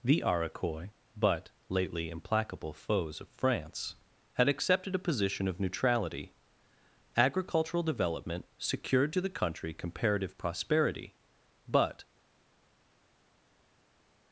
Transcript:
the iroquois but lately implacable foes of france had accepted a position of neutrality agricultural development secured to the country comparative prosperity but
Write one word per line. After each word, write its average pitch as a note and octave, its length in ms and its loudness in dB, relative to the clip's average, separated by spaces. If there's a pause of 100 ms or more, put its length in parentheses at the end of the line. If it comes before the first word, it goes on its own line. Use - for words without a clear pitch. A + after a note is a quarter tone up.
the C3+ 220 2
iroquois E2+ 640 -2 (260)
but F#2+ 360 2 (180)
lately F2 400 0
implacable E2 640 -2
foes F2 480 -2
of - 80 -14
france - 680 -2 (360)
had B2+ 160 4
accepted F3+ 460 0
a F3+ 100 -4
position G2+ 420 0
of F2+ 120 -2
neutrality G2 760 0 (840)
agricultural D#3+ 680 2
development F2 600 0 (120)
secured - 560 0
to F3+ 100 0
the F#3 80 -2
country E2+ 440 -2
comparative F#2+ 640 -2
prosperity G2 800 -2 (520)
but A#2+ 380 0 (2250)